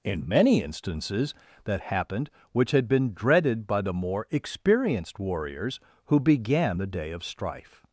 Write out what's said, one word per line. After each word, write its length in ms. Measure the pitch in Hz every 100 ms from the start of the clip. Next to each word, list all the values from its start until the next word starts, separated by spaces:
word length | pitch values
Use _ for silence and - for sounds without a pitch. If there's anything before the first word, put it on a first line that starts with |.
In 240 | 104 92 69
many 360 | 117 247 214
instances 680 | 80 - - 80 - 104 147 - _ -
that 160 | - 98
happened 480 | - 98 92 101 147 _ _
which 200 | 120 127
had 160 | 143 117
been 260 | 135 131
dreaded 540 | 90 117 165 151 113 104
by 140 | 101
the 120 | 98
more 340 | 90 90 95 -
experienced 880 | 147 - - 190 226 254 110 82 -
warriors 600 | 95 85 73 69 117 - _ _
who 140 | - 147
began 600 | 131 143 107 147 143 87
the 100 | 95
day 240 | 87 78
of 120 | 85
strife. 640 | - - 87 73 - _ _